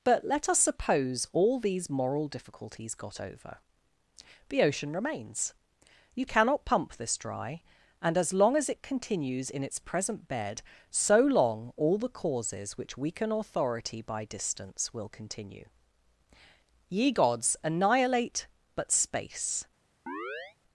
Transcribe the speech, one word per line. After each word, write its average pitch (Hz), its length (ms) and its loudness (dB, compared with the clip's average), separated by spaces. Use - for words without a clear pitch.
But 247 220 4
let 294 240 0
us 359 100 4
suppose 131 720 2
all 233 280 4
these 190 300 -2
moral 139 380 0
difficulties 113 680 -12
got - 260 -10
over. - 380 -12
The 277 140 2
ocean 147 320 2
remains. 170 600 -6
You 254 120 -4
cannot 233 380 4
pump 202 320 0
this - 220 -4
dry; 107 440 -8
and 170 140 2
as 180 160 2
long 202 240 6
as 294 140 0
it - 120 -6
continues 139 680 -2
in 139 120 -4
its 135 160 -6
present 190 520 -4
bed, 110 320 -4
so - 300 6
long 127 560 4
all 165 220 4
the 247 100 -4
causes 113 720 -4
which - 180 -8
weaken 170 340 -4
authority 131 680 -2
by 110 240 -6
distance - 720 -8
will 104 160 -8
continue. 107 580 -14
"Ye 240 240 2
gods, 120 500 2
annihilate 240 880 2
but - 160 -4
space - 760 -2